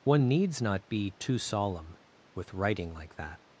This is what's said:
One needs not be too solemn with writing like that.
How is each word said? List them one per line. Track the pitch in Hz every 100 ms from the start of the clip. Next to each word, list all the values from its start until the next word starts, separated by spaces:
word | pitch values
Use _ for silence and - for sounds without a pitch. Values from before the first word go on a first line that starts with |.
One | 135 147 127
needs | 147 196 151
not | 113 95 -
be | 110 101 -
too | - 123
solemn | - 104 101 87 80 82 _ _ -
with | - 87
writing | 92 101 107 85
like | 80 82 -
that. | 80 - - -